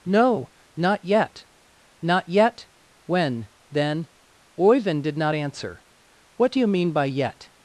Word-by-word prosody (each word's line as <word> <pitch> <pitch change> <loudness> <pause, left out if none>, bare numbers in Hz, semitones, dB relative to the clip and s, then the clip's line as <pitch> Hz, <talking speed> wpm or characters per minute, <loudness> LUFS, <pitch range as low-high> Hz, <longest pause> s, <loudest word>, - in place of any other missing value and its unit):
"No; 220 +5 +3 0.3
not 185 +4 0
yet." 210 +4 +1 0.6
"Not 175 +2 +1
yet? 220 +6 +2 0.4
When, 140 - -1 0.2
then?" 150 +2 -2 0.5
Oyvind 190 - +4
did 155 0 -4
not 155 -1 0
answer. 145 -2 -7 0.5
"What 245 +1 +3
do 265 - +1
you 240 -3 +3
mean 175 -3 +1
by 150 -2 +1
yet?" 135 -2 -4
175 Hz, 135 wpm, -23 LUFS, 150-210 Hz, 0.6 s, Oyvind